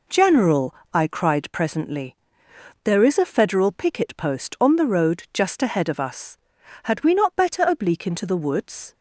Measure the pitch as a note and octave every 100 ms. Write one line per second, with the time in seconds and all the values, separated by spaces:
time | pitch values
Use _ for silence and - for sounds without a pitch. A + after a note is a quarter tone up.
0 | _ - F#4+ D4+ F3+ C#3+ C3 _ _ E3+
1 | D#3 - E3+ D3 - - D#3+ D#3+ D#3 D3
2 | C3 _ _ _ _ - - _ - G3+
3 | B3 D4 F4+ - G#3+ F#3+ G3 - F4 -
4 | - - D#3 C#3 - - C4 E4 D4 F#3
5 | E3 E3+ - - F#3+ - B3 G3+ E3 D3
6 | C3 - - - _ _ - - - A3
7 | D#4 F#4 G#4 - F#4 - F4 E4+ F#3 E3+
8 | G3 E3+ F3 F3+ D3 D3 - - - _